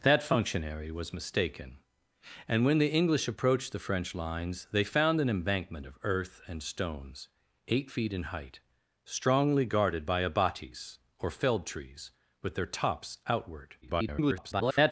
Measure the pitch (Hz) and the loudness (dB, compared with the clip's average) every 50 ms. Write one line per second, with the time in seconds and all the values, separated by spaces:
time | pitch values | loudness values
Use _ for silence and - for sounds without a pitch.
0 | - 139 147 147 - - 139 120 101 - - 92 78 76 78 78 78 80 80 85 | 8 6 6 6 4 2 2 2 2 2 -2 -2 -2 -2 -6 -6 -6 -6 -6 -6
1 | 85 - - 87 - - - 107 90 80 - - 73 67 65 - _ _ _ _ | -6 -6 -6 -8 -8 -2 0 0 0 0 -2 -10 -14 -14 -16 -20 _ _ _ _
2 | _ _ _ _ - - - - - - 117 113 120 135 151 156 147 147 151 160 | _ _ _ _ -20 -20 -20 -18 -4 0 2 4 4 4 6 4 4 4 4 2
3 | 175 165 156 139 - - 110 - - 127 131 127 - - - 98 - - 98 92 | 4 4 2 2 0 -2 -4 2 2 2 2 2 0 -6 -8 -8 -2 0 0 0
4 | 90 - - 90 82 82 82 85 85 87 90 - - _ - 104 104 - - 151 | 0 -2 -4 -4 -4 -4 -4 -4 -4 -4 -4 -6 -8 _ 0 2 2 2 2 2
5 | 156 160 160 160 147 123 107 92 82 98 101 95 87 - 85 76 69 69 - - | 4 4 2 2 2 2 0 0 0 0 0 0 -2 -6 -10 -10 -10 -12 -12 -6
6 | - 107 95 92 92 87 - - - - 87 80 73 - - - 95 85 78 73 | -2 0 0 0 -2 -4 -12 -18 -12 -10 -10 -8 -8 -10 -4 -4 -4 -4 -4 -6
7 | 71 67 65 - - _ _ _ _ _ _ _ _ - 113 135 139 - - 131 | -10 -14 -14 -16 -18 _ _ _ _ _ _ _ _ 0 0 0 0 -4 -4 -4
8 | 113 107 101 90 82 - 87 80 71 69 - - _ _ _ _ _ _ _ _ | -4 -2 -2 -4 -4 -4 -6 -8 -10 -12 -18 -20 _ _ _ _ _ _ _ _
9 | _ - - - - 131 131 139 143 147 147 139 131 107 104 104 104 92 82 82 | _ -12 -10 -2 2 2 4 4 4 4 4 2 2 2 2 4 4 4 2 -2
10 | 76 87 90 90 90 90 78 104 92 87 - - - 73 69 - - - - _ | 0 0 0 2 2 2 2 4 2 2 2 -4 -14 -14 -14 -14 -14 -14 -16 _
11 | _ _ _ _ - 90 - - - 131 117 98 82 - - 80 69 65 67 - | _ _ _ _ -4 -4 -2 0 2 2 2 0 -2 -6 -10 -10 -10 -12 -16 -18
12 | - - _ _ _ _ _ _ - 95 - - 87 - - - - 120 82 - | -18 -18 _ _ _ _ _ _ -8 -4 -2 -2 -4 -4 -4 -2 0 0 0 -2
13 | - - - _ _ - 120 110 - - 80 73 - _ - _ - - 85 85 | -8 -14 -14 _ _ -2 -2 -2 -2 -8 -14 -14 -14 _ -20 _ -6 -2 0 0
14 | 113 107 - - 151 143 127 90 - - - 98 107 123 - - 147 - | 0 0 -2 0 0 0 0 -2 -6 -4 -2 0 0 2 4 4 6 6